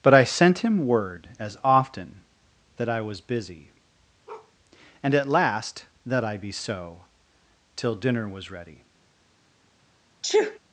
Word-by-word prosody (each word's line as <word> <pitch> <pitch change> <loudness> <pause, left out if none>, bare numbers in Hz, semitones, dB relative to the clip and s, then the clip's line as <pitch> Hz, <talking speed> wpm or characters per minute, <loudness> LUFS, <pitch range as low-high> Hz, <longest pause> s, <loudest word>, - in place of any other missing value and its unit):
But 135 - +8
I 135 -1 +11
sent 175 +8 +5
him 210 - +1
word 95 -9 -1
as 105 -2 -10
often, 130 -8 +2 0.6
that 120 -1 -3
I 115 -1 -1
was 105 -4 -9
busy; 95 -9 -8 1.3
and 140 0 +1
at 140 -1 +2
last, - - 0 0.2
that 125 -1 0
I 105 -1 -5
be 100 0 -11
so, 90 -4 -8 0.7
till 115 -2 -3
dinner 120 -4 -2
was 95 -2 -13
ready. 85 -4 -18
115 Hz, 125 wpm, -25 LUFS, 95-130 Hz, 1.3 s, I